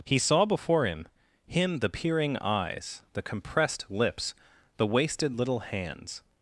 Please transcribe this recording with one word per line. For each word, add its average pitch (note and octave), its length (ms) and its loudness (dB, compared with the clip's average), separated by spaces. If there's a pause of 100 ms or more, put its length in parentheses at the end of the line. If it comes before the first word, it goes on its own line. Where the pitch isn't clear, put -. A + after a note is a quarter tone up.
He C#3 120 4
saw D#3 280 6
before D#3 400 2
him E2 220 -4 (380)
him F3+ 320 0
the A2+ 120 0
peering D#3 500 0
eyes, - 640 -2 (140)
the G2 80 -4
compressed - 640 -2
lips, G#2 440 0 (440)
the A2 100 2
wasted C3+ 480 0
little B2 260 -2
hands. - 640 -8 (200)